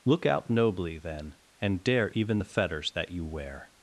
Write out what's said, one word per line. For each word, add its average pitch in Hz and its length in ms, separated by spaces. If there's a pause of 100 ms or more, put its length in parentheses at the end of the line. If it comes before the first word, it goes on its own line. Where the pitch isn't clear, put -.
Look 147 220
out - 240
nobly, 95 480
then, 78 380 (240)
and 98 240
dare 123 300
Even 107 280
the 101 80
fetters 80 480
that 82 200
you 87 120
wear. 71 460 (120)